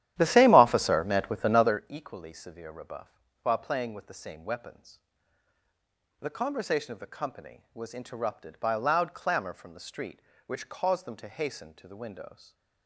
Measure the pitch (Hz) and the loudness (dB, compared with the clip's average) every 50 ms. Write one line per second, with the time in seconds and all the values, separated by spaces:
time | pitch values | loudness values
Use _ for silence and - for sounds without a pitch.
0 | _ _ _ - 170 156 - 233 262 254 196 135 120 117 - 104 - - 90 78 | _ _ _ 0 0 6 8 8 10 12 12 10 10 10 6 0 2 2 2 2
1 | 85 98 101 98 - - 110 - - 107 110 117 113 117 104 101 - _ 139 160 | 2 2 0 0 0 -2 -6 -2 0 6 6 6 6 6 2 0 -4 _ -14 -14
2 | 156 - - 95 80 82 82 - - 90 80 85 82 80 78 82 76 _ 78 76 | -12 -14 -16 -16 -16 -16 -16 -16 -18 -16 -16 -14 -14 -14 -14 -14 -14 _ -14 -14
3 | - _ _ _ _ _ _ _ _ 123 113 113 - - 147 131 123 117 107 101 | -14 _ _ _ _ _ _ _ _ -2 -2 -2 -2 -6 -4 -4 -4 -6 -10 -12
4 | - - - - - 101 80 78 82 98 117 120 - - - - _ - - _ | -14 -16 -18 -14 -14 -14 -14 -12 -6 -6 -6 -6 -8 -18 -20 -20 _ -20 -20 _
5 | _ _ _ _ _ _ _ _ _ _ _ _ _ _ _ _ _ _ _ _ | _ _ _ _ _ _ _ _ _ _ _ _ _ _ _ _ _ _ _ _
6 | _ _ _ _ - 147 - - 240 285 285 269 196 - 165 139 - - 117 98 | _ _ _ _ -10 -10 -6 -4 -4 -4 -4 -6 -2 -2 -2 -2 -2 -6 -12 -12
7 | - - - - 151 139 - - 78 65 60 - _ _ _ 117 113 113 - 123 | -12 -16 -8 -6 -6 -6 -6 -12 -18 -18 -20 -20 _ _ _ -12 -12 -10 -10 -14
8 | 123 - 131 113 117 107 104 - - 80 78 _ - 113 113 110 117 143 156 170 | -12 -12 -8 -4 -4 -4 -4 -6 -18 -18 -10 _ -2 -2 -2 0 0 2 2 2
9 | 175 160 - - - 180 175 147 101 90 85 - - 87 82 85 - - - - | 0 -2 -8 -8 -4 -2 -2 -2 -4 -6 -10 -12 -16 -18 -16 -16 -16 -14 -10 -10
10 | 131 92 - _ _ _ _ _ _ - 123 127 - _ - - - 185 185 180 | -10 -10 -10 _ _ _ _ _ _ -10 -10 -10 -10 _ -8 -4 0 0 0 -2
11 | - - 113 - - 104 - - 156 139 - - 82 78 80 - - 90 98 104 | -4 -12 -12 -12 -14 -14 -6 -6 -6 -6 -6 -10 -16 -18 -20 -20 -18 -18 -14 -12
12 | 120 110 95 85 - - - _ - - _ _ _ _ _ _ _ | -12 -12 -12 -12 -14 -16 -18 _ -20 -20 _ _ _ _ _ _ _